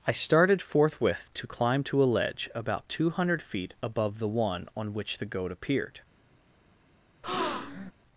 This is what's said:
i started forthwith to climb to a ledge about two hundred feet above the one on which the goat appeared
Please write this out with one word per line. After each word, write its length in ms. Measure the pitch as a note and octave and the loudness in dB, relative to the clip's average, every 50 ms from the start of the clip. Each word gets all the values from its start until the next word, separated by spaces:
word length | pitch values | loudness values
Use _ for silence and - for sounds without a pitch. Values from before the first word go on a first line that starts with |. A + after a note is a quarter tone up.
| _ | _
i 60 | - A#2 | 0 2
started 500 | - - - D#3 D#3+ F3 F#3 G3+ F3+ - | 2 4 6 6 6 6 6 4 0 0
forthwith 640 | - - D3+ D3 D#3 - - B2 F#2+ E2+ - - - _ | 0 4 4 4 4 4 2 2 2 2 0 -8 -12 _
to 100 | - - | -10 -10
climb 380 | - - - A#2+ A#2+ B2+ C#3 C#3 | -10 -4 -2 0 2 2 0 0
to 180 | - - C#3 | 0 2 4
a 80 | C3+ B2+ | 4 4
ledge 400 | A2+ G2 - - - - - - - | 4 2 2 0 -2 -6 -10 -8 -8
about 340 | A#2 A2 A2+ G2+ - - - | -6 -4 -4 -4 -4 -6 -8
two 220 | - - D#3+ E3+ | -2 0 0 0
hundred 320 | D#3+ - F3+ F3 F3 D#3 - | 2 0 0 0 0 -2 -4
feet 320 | - - G2 F2+ - - _ - | -6 -6 -6 -6 -6 -8 _ -8
above 340 | A#2 A2 A#2 A2 G#2 G#2 | -4 0 0 0 0 -2
the 100 | A2 A2+ | -2 -4
one 400 | G#2 G#2+ A#2 A2+ G2+ F2+ F2+ F#2+ - _ | -2 0 0 0 0 0 -4 -8 -10 _
on 180 | A2 A2 G#2+ G#2 | -6 -6 -4 -4
which 260 | G#2+ G2+ - - - | -6 -4 -6 -6 -6
the 80 | A2 | -6
goat 240 | G2+ - F#2+ F#2 F2 | -6 -4 -4 -4 -4
appeared 480 | F2+ _ - - C#3 A#2+ - - - - - _ _ _ _ _ _ _ _ _ _ _ _ _ _ _ _ _ _ _ _ _ _ _ - - F#3 F#3 E4 D#4 - G3+ - - - F#3 G3 F#3 _ _ _ _ _ | -6 _ -4 -2 -2 -2 -2 -4 -10 -20 -20 _ _ _ _ _ _ _ _ _ _ _ _ _ _ _ _ _ _ _ _ _ _ _ -8 -6 -2 -2 -2 -2 -2 -6 -8 -10 -10 -10 -12 -12 _ _ _ _ _